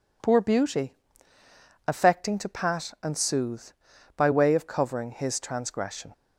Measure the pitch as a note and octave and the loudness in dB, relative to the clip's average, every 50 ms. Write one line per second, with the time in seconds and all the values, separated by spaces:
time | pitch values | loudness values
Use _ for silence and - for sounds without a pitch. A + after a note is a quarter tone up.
0 | _ _ _ _ - A3+ A#3 A#3 G3+ - G#3+ A#3+ C#4+ C#4+ - D3 C3+ C3+ _ _ | _ _ _ _ 2 4 4 4 4 4 2 2 2 0 -2 -4 -6 -6 _ _
1 | _ _ _ _ _ _ _ _ _ _ - - - _ _ _ _ - D3 - | _ _ _ _ _ _ _ _ _ _ -20 -20 -20 _ _ _ _ -6 -2 4
2 | - F3+ F3 - - G#3 G#3 G3+ - G3 - - - E3+ F3 E3+ - - - _ | 4 4 4 4 -4 -6 -6 -4 -6 -10 -8 -4 -4 -2 -2 -4 -8 -12 -14 _
3 | - D#3 D3+ - - - D3+ C3+ B2+ A#2+ A#2 A#2 - - _ _ _ _ - - | -8 -6 -4 -2 -2 0 0 0 -2 -2 -6 -10 -14 -20 _ _ _ _ -20 -20
4 | - _ _ - D3 D3 C#3 D3 D3 D3 D#3 E3 - - - - C#3 A#2+ C3 A#2+ | -20 _ _ 0 2 2 6 6 6 6 4 2 0 -2 -2 -2 -2 -2 -2 -6
5 | A#2 A#2+ A#2 - C#3+ C3 - - - - C3 B2 B2 - - A#2 G2 G2 - - | -6 -6 -8 -6 -4 -4 -4 -6 -6 -6 -8 -6 -6 -6 -6 -6 -6 -6 -8 -14
6 | - G2 - _ _ _ _ | -16 -18 -20 _ _ _ _